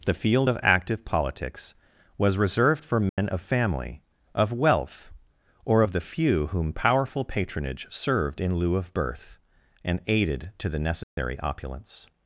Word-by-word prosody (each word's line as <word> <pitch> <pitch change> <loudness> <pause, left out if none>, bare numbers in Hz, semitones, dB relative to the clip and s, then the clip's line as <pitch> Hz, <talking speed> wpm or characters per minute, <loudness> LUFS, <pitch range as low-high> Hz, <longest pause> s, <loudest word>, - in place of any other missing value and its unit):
The - - +3
field 130 +4 +3
of 125 -2 +2
active 95 +5 +4
politics 80 - -3 0.4
was 100 -1 +3
reserved 120 - +4
for 120 -7 +1
men 95 0 0
of 95 - -3
family, 95 - -1 0.3
of 105 +3 +2
wealth, 150 +6 +1 0.5
or 110 0 +5
of 105 -4 +3
the 90 -2 -1
few 125 - +1
whom 80 -4 -2
powerful 135 +2 +2
patronage 75 - -4
served 70 -1 0
in 90 -1 -1
lieu 85 +1 +1
of 90 -1 -4
birth 60 -5 -5 0.4
and 90 0 -2
aided 95 - +1
to - - -3
the 75 - -4
necessary 75 -4 -3
opulence. 65 0 -7
95 Hz, 150 wpm, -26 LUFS, 80-115 Hz, 0.5 s, or